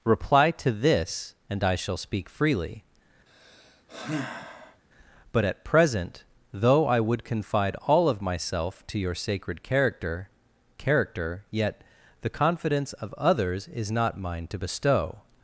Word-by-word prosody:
Reply 140 Hz, +7 st, +6 dB
to 150 Hz, -5 st, 0 dB
this, 110 Hz, -, +1 dB
and 100 Hz, 0 st, -4 dB
I 95 Hz, -1 st, +3 dB
shall 85 Hz, -, -4 dB
speak 95 Hz, -3 st, -5 dB
freely; 110 Hz, -, -1 dB, 2.5 s
but -, -, +3 dB
at -, -, -3 dB
present, 150 Hz, -, +3 dB, 0.3 s
though 130 Hz, +9 st, +5 dB
I 120 Hz, -1 st, +4 dB
would 115 Hz, +1 st, 0 dB
confide 105 Hz, -3 st, -1 dB
all 155 Hz, +3 st, +6 dB
of 105 Hz, -6 st, 0 dB
myself 90 Hz, 0 st, -4 dB
to 105 Hz, -, -4 dB
your 90 Hz, -2 st, -2 dB
sacred 90 Hz, -2 st, -5 dB
character 100 Hz, -9 st, 0 dB, 0.5 s
character, 85 Hz, +4 st, 0 dB
yet 110 Hz, -2 st, -2 dB, 0.4 s
the -, -, -2 dB
confidence 150 Hz, -3 st, 0 dB
of -, -, -10 dB
others 100 Hz, -, +1 dB
is 110 Hz, -3 st, -6 dB
not 115 Hz, -2 st, 0 dB
mine 85 Hz, -3 st, -7 dB
to -, -, -7 dB
bestow." -, -, 0 dB
105 Hz, 130 wpm, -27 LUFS, 95-135 Hz, 2.5 s, Reply